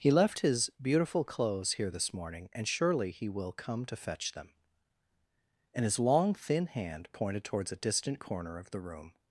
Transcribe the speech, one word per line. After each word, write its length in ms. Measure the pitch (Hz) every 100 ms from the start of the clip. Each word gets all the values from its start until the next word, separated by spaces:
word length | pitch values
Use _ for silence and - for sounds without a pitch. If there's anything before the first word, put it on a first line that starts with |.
"He 80 | 143
left 300 | 151 208 -
his 320 | 165 120 - _
beautiful 420 | 131 151 170 175
clothes 500 | - - 113 98 95
here 180 | - 101
this 200 | 87 -
morning, 380 | 95 85 82 92
and 140 | - 107
surely 440 | - 170 160 95
he 180 | - 107
will 220 | 98 92
come 340 | - - 117
to 100 | 127
fetch 360 | - - 80 -
them." 240 | - 76 _ _ _ _ _ _ _ _ _ _ _ _
And 100 | 123
his 140 | 113 113
long, 340 | 120 147 196
thin 320 | 196 - 156
hand 420 | 175 120 87 78 87
pointed 300 | - 101 101
towards 280 | - 104 92
a 40 |
distant 440 | - 113 - - 139
corner 380 | - 92 85 85
of 140 | 92
the 80 | 101
room. 340 | 90 80 78 _ _